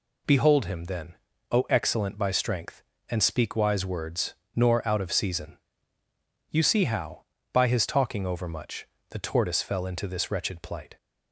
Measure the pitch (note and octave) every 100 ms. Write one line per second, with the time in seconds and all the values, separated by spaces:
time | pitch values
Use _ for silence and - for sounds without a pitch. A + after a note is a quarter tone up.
0 | _ _ - C#3 D3 D3 F#2 E2+ F2 F2+
1 | D#2+ - _ _ _ A#2+ - B2+ - A#2
2 | G2+ G2+ G2 F#2 - F2+ E2+ - _ _
3 | - A2+ - - A#2 A2+ G#2 G2+ F#2 F2+
4 | D#2+ E2+ - - _ - A#2+ A#2 A2+ G#2+
5 | F#2 - G2 F2 D2+ - _ _ _ _
6 | _ _ _ _ _ D3+ D#3 G#3+ C#3+ G#2
7 | D#2+ D#2+ _ _ _ B2+ B2+ A#2+ - C#3+
8 | B2+ G#2+ F#2 F2+ F2+ D#2+ E2 - - _
9 | _ G#2 - B2+ G2 - - F#2+ F#2 F2+
10 | F#2+ F2 - G2 - F2 - E2 D#2 -
11 | _ _ _